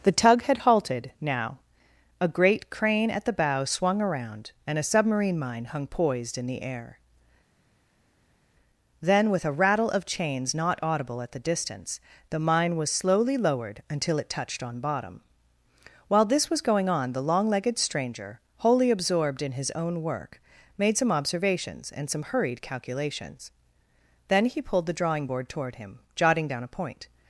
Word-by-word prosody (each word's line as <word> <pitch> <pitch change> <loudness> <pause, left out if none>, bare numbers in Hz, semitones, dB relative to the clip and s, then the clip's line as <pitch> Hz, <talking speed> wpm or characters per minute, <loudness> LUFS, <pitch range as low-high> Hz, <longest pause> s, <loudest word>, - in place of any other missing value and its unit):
The 195 - +6
tug 230 +6 +7
had 275 -3 +2
halted, 135 - +3
now. 130 -3 -3 0.6
A 180 - +3
great 185 +6 +3
crane 220 +1 +2
at 205 0 -4
the 240 - 0
bow 140 -7 +1
swung 185 +8 +1
around, 120 - -4
and 150 +1 -2
a - - -2
submarine 210 -2 +3
mine 120 -5 -6
hung 140 +3 -6
poised 130 -7 -2
in 125 -1 -6
the 125 0 -6
air. 125 - -9 2.0
Then, 200 +5 +5
with 180 -4 0
a 150 - 0
rattle 200 +8 +4
of 195 -2 -1
chains 140 -8 -2
not 170 +3 0
audible 140 -7 -3
at 120 - -10
the 135 - -10
distance, 120 - -4 0.3
the 160 - -3
mine 165 +2 +2
was 155 -3 -1
slowly 220 +9 +3
lowered 125 - -2
until 150 +1 -1
it - - -6
touched - - -5
on 120 -1 -9
bottom. 125 - -5 0.9
While 210 +2 +6
this 295 +8 +2
was 320 -2 +1
going 205 -8 +2
on, 130 -8 0
the 130 0 -4
long 180 +8 +2
legged 215 +3 0
stranger, 115 -7 -2 0.2
wholly 245 +2 +5
absorbed 165 - +1
in 140 -2 -4
his 135 +1 -3
own 165 +1 -4
work, 160 -3 -7 0.4
made 210 +1 +2
some 255 -3 +3
observations 175 +5 -1
and 145 +1 -7
some 155 -1 -2
hurried 225 - -2
calculations. 130 - -7 0.8
Then 195 +4 +5
he 270 +5 -3
pulled 185 - -1
the 175 - -1
drawing 160 -4 -1
board 130 -1 -5
toward 130 -6 -7
him, 105 -1 -16 0.2
jotting 165 -2 +4
down 130 -4 -6
a 125 - -10
point. - - -9
160 Hz, 170 wpm, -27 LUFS, 130-200 Hz, 2.0 s, tug